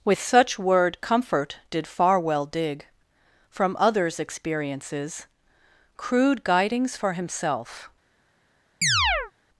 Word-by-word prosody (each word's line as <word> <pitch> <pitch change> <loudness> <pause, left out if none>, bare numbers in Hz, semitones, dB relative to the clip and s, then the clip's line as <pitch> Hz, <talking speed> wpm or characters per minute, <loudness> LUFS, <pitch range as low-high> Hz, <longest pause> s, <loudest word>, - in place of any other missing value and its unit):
With 195 -3 +2
such 250 0 +4
word 185 -3 +2
comfort 230 - -1
did 160 -2 -4
Farwell 165 -5 +1
dig, 150 -2 -5 0.6
from 190 -2 -1
other's 190 -6 +2
experiences, 150 -1 -7 0.7
crude 255 0 +1
guidings 210 +8 +1
for 200 -4 -2
himself! 175 -2 -6
180 Hz, 90 wpm, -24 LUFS, 155-210 Hz, 0.7 s, such